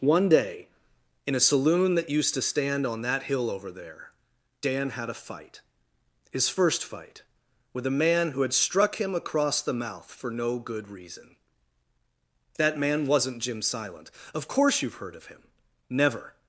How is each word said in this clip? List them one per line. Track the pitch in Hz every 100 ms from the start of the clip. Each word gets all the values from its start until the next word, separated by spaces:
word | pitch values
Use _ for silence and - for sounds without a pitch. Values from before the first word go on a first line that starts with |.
One | 135 165 196
day, | 151 101 87 - _ _ _ _ _ -
in |
a | 131
saloon | - 139 143 175 185
that | 175 147
used | 147 143
to | 135
stand | - - 139 139 131
on | 113
that | 120 135
hill | - 135 117
over | 98 95
there, | 90 85 80 - _ _ _ _ _
Dan | 135 131 135
had | 110 117
a |
fight | 110 - 85 78 - _ _ _ _ _ _ _
his | 135 -
first | - 175 -
fight | - 92 82 - _ _ _ _ _
with | 127
a | 127
man | 139 160 170 170
who | 135
had | 131
struck | - - 180 208
him | - 190
across | 180 - 151 147 -
the | -
mouth | 123 117 92 -
for | - 120
no | 117 120 120
good | 113 110 101
reason. | 98 90 - 120 _ _ _ _ _ _ _ _ _ _ _ _ -
That | 151 151
man | 143 151 139
wasn't | 143 123 120
Jim | 123 110
Silent. | - 117 104 82 76 - -
Of | 156 -
course | - 285 -
you've | 123
heard | - 95
of | 80
him?" | - - _ _ _ _ _
"Never." | 127 143 113 - _